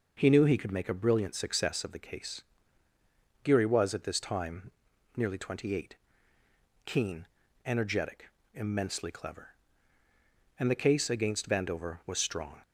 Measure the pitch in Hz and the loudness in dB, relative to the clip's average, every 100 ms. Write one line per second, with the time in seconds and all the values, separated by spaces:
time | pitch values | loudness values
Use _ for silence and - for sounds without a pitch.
0 | _ - 143 143 147 127 107 92 - 92 | _ 2 6 8 6 4 0 -4 -4 -2
1 | 113 113 98 - - - 87 - 82 - | 2 2 0 -6 -4 -2 -2 -4 -8 -12
2 | - - - - _ _ _ _ _ _ | -12 -12 -12 -14 _ _ _ _ _ _
3 | _ _ _ _ - 135 110 117 101 101 | _ _ _ _ 4 6 6 4 4 0
4 | - - - 101 82 85 95 _ _ _ | -4 -6 -4 -4 -4 -10 -16 _ _ _
5 | _ - 110 92 - 95 104 95 - - | _ -2 -2 -2 -8 -8 -4 -4 -6 -20
6 | _ _ _ _ _ _ _ _ - 147 | _ _ _ _ _ _ _ _ -2 0
7 | 104 82 - _ _ _ - 117 104 104 | 0 -6 -14 _ _ _ -4 -2 0 -2
8 | 80 - - _ _ - 107 104 95 - | -4 -10 -20 _ _ -8 -4 -2 -2 -6
9 | 85 - 78 78 - _ _ _ _ _ | -10 -10 -12 -12 -20 _ _ _ _ _
10 | _ _ _ _ _ - 127 123 143 147 | _ _ _ _ _ -2 0 4 4 4
11 | - 120 107 104 - 101 90 82 85 - | 0 0 0 -2 0 0 0 -4 -6 -8
12 | - 90 - 85 76 - _ | -6 -4 -2 -4 -8 -14 _